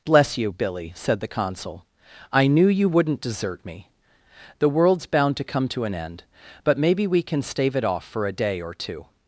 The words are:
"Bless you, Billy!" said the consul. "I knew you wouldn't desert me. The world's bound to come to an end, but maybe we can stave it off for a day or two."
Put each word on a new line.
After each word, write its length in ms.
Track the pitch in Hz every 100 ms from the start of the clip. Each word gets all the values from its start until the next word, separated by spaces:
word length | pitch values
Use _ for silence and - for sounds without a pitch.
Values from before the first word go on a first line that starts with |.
"Bless 340 | - 156 139 -
you, 140 | 107
Billy!" 400 | 92 104 90 85
said 240 | 87 - 107
the 80 | 107
consul. 580 | - 95 92 95 82 _ _ _ - -
"I 140 | 131 135
knew 200 | 147 196
you 220 | 196 196
wouldn't 320 | 170 156 135
desert 420 | 123 107 98 87
me. 280 | 90 82 - _ _ _ _ - - _
The 100 | 147
world's 360 | 147 175 185
bound 320 | - 151 143 135
to 60 |
come 240 | 139 135 131
to 140 | -
an 100 | 110
end, 300 | 90 80 85 _ _ - -
but 140 | - 135
maybe 280 | 156 185
we 160 | 202 180
can 200 | 160 147
stave 340 | - - 135
it 80 | 131
off 220 | 110 87
for 200 | - 113
a 60 | 101
day 300 | 95 107 92
or 120 | 85
two." 340 | 82 - 80 - _